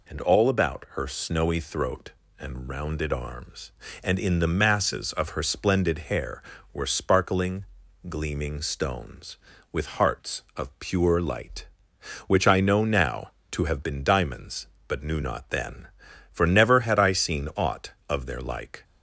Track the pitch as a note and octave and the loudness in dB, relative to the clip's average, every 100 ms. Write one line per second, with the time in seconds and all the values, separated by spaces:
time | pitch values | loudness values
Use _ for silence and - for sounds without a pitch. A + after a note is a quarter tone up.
0 | - D2+ - G2 B2 A#2 D#2 C2 - - | -12 -4 4 6 6 2 0 -2 -10 -8
1 | C2+ - - E2 E2 E2 D2+ D#2+ C2 B1 | -6 -8 -2 0 2 0 -4 -4 -4 -4
2 | - _ _ _ C#2 B1+ B1+ C2+ D2+ D#2 | -14 _ _ _ -10 -8 -8 -6 -6 -4
3 | D2+ C2 A#1+ A#1+ - - - _ - - | -2 -2 -4 -12 -14 -18 -20 _ -18 -8
4 | - F#2 G2 F2 E2 F2+ G#2+ G#2 - G#1 | -2 0 2 2 2 4 2 2 0 -4
5 | - - D#2+ - - - G#2 G2 F2 D#2 | -6 -4 -4 -2 -4 0 2 4 2 -2
6 | D#2 F#2+ A#1+ - - - - D2 C2+ - | -2 -4 -4 -10 -16 -20 -14 -8 -4 -4
7 | - F#2+ F2+ F#2 F#2 F#2+ G2 - - _ | 4 4 4 -2 0 -4 -10 -20 -20 _
8 | F2+ D2+ D#2 D2 D2 D2 D2+ - D2 A#1+ | -8 -6 -4 -4 -4 -4 -6 -4 -4 -4
9 | G#1+ B1+ - - - - _ E2 D#2+ - | -12 -16 -18 -20 -20 -20 _ -6 -6 2
10 | F2+ - - - _ - C2+ _ - F#2 | 2 2 -10 -12 _ -8 -8 _ -2 2
11 | F2 E2+ E2 A#1+ - - - _ _ _ | 4 4 0 -4 -10 -14 -16 _ _ _
12 | - - - F#2+ G#2 F#2+ G2 G#2 A2 G#2 | -16 -16 2 4 6 6 6 4 4 2
13 | C#2 G#1+ - _ _ - D#2+ C#2+ D2 C#2 | 2 -2 -10 _ _ -2 0 0 -2 -2
14 | C#2 G2 D#2 A1+ G1+ - - _ _ C2+ | 4 4 4 -4 -10 -14 -14 _ _ -6
15 | D2+ D#2 C2 A1 - C#2+ - - - _ | -2 -2 -4 -6 -6 -6 -6 -12 -18 _
16 | - - - - E2+ F#2+ A2 B2+ A#2 G#2 | -20 -20 -18 0 4 6 6 6 4 2
17 | G2 F#2 - D2+ D2 - D#2+ - - _ | 2 2 -2 -4 -4 -2 -2 -2 -12 _
18 | - C#2+ B1 A#1+ B1 A#1 A1 - _ _ | -6 -4 -4 -8 -6 -8 -10 -18 _ _